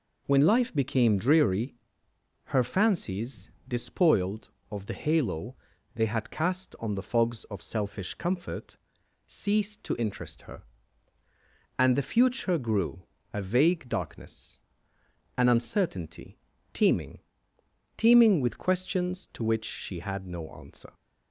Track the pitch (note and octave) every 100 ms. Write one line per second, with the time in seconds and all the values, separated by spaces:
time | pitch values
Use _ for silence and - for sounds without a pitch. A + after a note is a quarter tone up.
0 | _ _ - C#3 D#3 A#3+ A#3+ D3 C3 C3
1 | A#2+ G2+ A2+ D#3+ A#2+ F#2+ B2 _ _ _
2 | _ _ _ _ - C3+ B2 F#3+ A3 F#3+
3 | - F#2+ A#2+ - - _ - A#2+ - -
4 | F3 G#2+ F2+ G#2+ - _ _ G2+ G2+ A2
5 | D3 D#3+ A2+ D#2+ G#2 - _ _ _ G#2+
6 | A2 A2+ - - E3+ F3+ - - A2+ G2+
7 | - A#2 A#2 A#2 - G2+ - A2 G#2 -
8 | F#2 - F3 F#3 - E2+ - - _ _
9 | _ _ _ - - G#3+ G3+ - - B2+
10 | A2 - - - - - - _ _ _
11 | _ _ _ _ _ _ _ - B3 F#3
12 | - A3+ B3+ B3 - E3+ A#2 G#2 D#2+ F2
13 | - _ _ G#2 F#2+ A#2 D#3+ F3 A#2+ G2+
14 | E2 - C#2+ - - - _ _ _ _
15 | _ _ _ - B2 A#2 - G#3+ F#3 F#2+
16 | D#2+ - B1+ - _ _ _ - G#3 G2+
17 | D2 - _ _ _ _ _ _ _ -
18 | A3+ A#3+ A3+ F3+ B2 - - F3+ - F3+
19 | F3+ F#3 - - A2 A2+ - - - F2
20 | G2 G2 F#2+ F2 D2 D#2 C#2+ - - _
21 | _ _ _